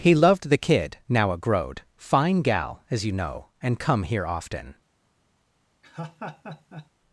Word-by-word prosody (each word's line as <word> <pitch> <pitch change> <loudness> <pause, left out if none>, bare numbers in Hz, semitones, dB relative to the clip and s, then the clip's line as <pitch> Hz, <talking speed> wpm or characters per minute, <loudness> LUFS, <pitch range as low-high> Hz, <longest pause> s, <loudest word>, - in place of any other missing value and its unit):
He 175 -1 +7
loved 170 +1 +5
the 145 - +6
kid, 160 +1 0
now 105 -6 +2
a - - -6
growed, - - -2 0.2
fine 175 +6 +2
gal, 130 -7 -2
as 115 -4 -3
you 110 - -2
know, 95 -3 -7
and 125 -2 -2
come 100 -4 0
here 110 -5 -3
often. 80 -5 -8
120 Hz, 135 wpm, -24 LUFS, 95-155 Hz, 0.2 s, He